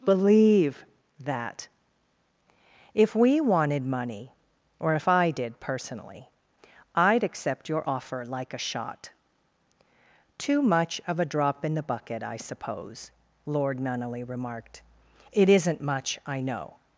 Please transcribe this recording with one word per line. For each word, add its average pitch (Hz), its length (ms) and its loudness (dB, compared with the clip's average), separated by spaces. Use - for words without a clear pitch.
Believe 196 800 6
that. 123 480 -8
If 214 220 4
we 247 240 6
wanted 151 460 2
money, 123 480 -6
or 160 160 0
if 151 120 -2
I 180 240 4
did 120 280 -6
personally, 123 720 -10
I'd 208 280 4
accept - 460 -6
your 156 160 -4
offer 131 400 -6
like 127 300 -10
a 127 40 -10
shot." - 520 -8
"Too 285 240 0
much 165 440 0
of 170 120 -4
a 175 60 0
drop 143 400 -2
in 156 100 -2
the 151 80 -4
bucket, 117 400 -6
I 110 140 -10
suppose," 107 760 -12
Lord 139 340 -2
Nunneley 120 480 -6
remarked. 123 560 -12
"It 196 160 4
isn't 175 320 4
much, 139 440 -6
I 135 160 -6
know." 120 380 -6